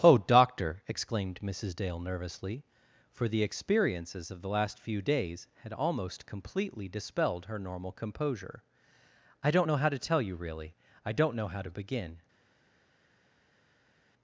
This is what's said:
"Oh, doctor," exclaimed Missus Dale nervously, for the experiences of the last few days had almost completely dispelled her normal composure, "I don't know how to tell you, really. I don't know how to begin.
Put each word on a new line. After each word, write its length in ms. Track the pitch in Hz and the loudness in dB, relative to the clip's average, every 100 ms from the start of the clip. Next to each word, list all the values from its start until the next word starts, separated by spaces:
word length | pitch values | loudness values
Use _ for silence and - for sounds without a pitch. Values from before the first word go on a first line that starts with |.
"Oh, 140 | 175 123 | 10 8
doctor," 640 | 98 123 127 - 85 82 - | 8 8 8 2 -4 -4 -8
exclaimed 560 | 98 - 110 95 90 | -8 -2 -2 -2 -4
Missus 320 | 101 92 101 | -6 -4 -6
Dale 240 | 85 95 85 | -2 -4 -2
nervously, 640 | 87 92 87 - 95 120 - _ _ _ _ | -4 -4 -6 -6 -8 -8 -12 _ _ _ _
for 180 | - 117 | -4 0
the 140 | 107 | 2
experiences 880 | 104 - - 220 165 87 85 95 85 | 2 0 0 4 4 0 -6 -8 -8
of 100 | 90 | -8
the 80 | 95 | -2
last 300 | 104 104 - | 0 0 -2
few 200 | - 104 | -4 -2
days 480 | 98 147 87 85 - _ | 0 0 0 -6 -14 _
had 160 | 113 | -12
almost 520 | 107 156 139 92 - | -2 -2 0 -4 -8
completely 640 | - 101 - 185 208 - 95 | -10 -10 -6 -4 -4 -6 -8
dispelled 560 | 104 - - 147 90 | -8 -6 -2 0 -2
her 140 | 92 107 | -6 -8
normal 320 | 95 90 92 | -6 -6 -8
composure, 720 | - 107 - 151 107 95 - _ _ _ _ _ _ _ _ | -8 -10 -4 -4 -4 -8 -16 _ _ _ _ _ _ _ _
"I 80 | 147 | 2
don't 160 | 165 160 | 2 2
know 100 | 147 | 2
how 140 | 151 | 2
to 80 | 139 | 0
tell 240 | - 160 | 0 0
you, 140 | 104 87 | 0 -4
really. 380 | 85 80 80 _ _ - | -6 -6 -10 _ _ -10
I 80 | 107 | -4
don't 240 | 113 156 113 | 0 0 0
know 120 | 104 | -4
how 140 | 98 | -4
to 80 | 92 | -6
begin. 520 | 87 98 127 85 82 _ _ _ _ _ _ _ _ _ _ _ _ _ _ _ _ _ _ _ _ | -8 -6 -6 -6 -10 _ _ _ _ _ _ _ _ _ _ _ _ _ _ _ _ _ _ _ _